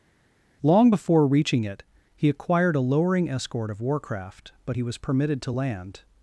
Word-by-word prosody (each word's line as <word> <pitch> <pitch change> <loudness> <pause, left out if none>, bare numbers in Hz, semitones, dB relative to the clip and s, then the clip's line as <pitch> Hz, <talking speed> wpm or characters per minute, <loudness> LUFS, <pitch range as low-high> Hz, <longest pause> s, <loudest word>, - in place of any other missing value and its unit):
Long 205 +11 +7
before 170 -8 +4
reaching 140 -4 +2
it, 100 -1 -10 0.3
he 150 - +1
acquired 175 +4 +1
a 140 - +1
lowering 160 +6 +1
escort 120 -3 -5
of 110 0 -10
warcraft, 115 -8 -7
but 125 - -5
he 125 0 -4
was 120 -1 -6
permitted 140 0 -2
to 130 - -5
land. 115 -8 -6
135 Hz, 165 wpm, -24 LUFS, 120-155 Hz, 0.3 s, Long